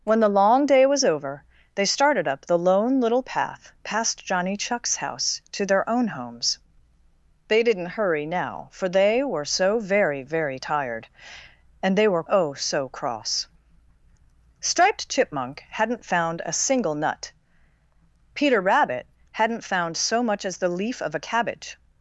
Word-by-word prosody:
When 220 +1 +3
the 215 - +6
long 205 +8 +5
day 270 -2 +7
was 280 -2 +3
over 140 -1 -2 0.3
they 200 - +1
started 280 +8 +3
up 135 +1 -4
the 175 - +3
Lone 195 +9 +3
Little 240 +1 +2
Path - - -5
past 220 +3 -2
Johnny 190 +1 -2
Chuck's 240 +3 -1
house - - -2
to 205 - -3
their 195 -1 +2
own 235 +2 +1
homes. 120 - -2 0.9
They 215 +1 +5
didn't 220 -4 -1
hurry 160 -8 0
now 175 +2 -5
for 190 - -4
they 200 +6 +4
were 255 - -4
so 190 +9 +2
very, 195 - +1
very 150 -1 -3
tired! 130 -6 -4 0.8
And 190 0 +2
they 215 +1 +5
were 170 -5 +1
oh 170 -4 +2
so 135 -1 -3
cross! - - -3 1.1
Striped 385 +5 +3
Chipmunk 140 - -3
hadn't 225 +1 -2
found 170 -2 -1
a 170 - -7
single 235 - +1
nut. 150 - -4 1.0
Peter 285 -7 +3
Rabbit 125 -9 +2 0.2
hadn't 225 +1 -1
found 170 -4 -2
so 225 +7 +1
much 205 -4 -2
as 190 -3 -5
the 185 - 0
leaf 200 +8 -5
of - - -5
a - - -3
cabbage. 230 +1 -4
195 Hz, 155 wpm, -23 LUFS, 165-230 Hz, 1.1 s, day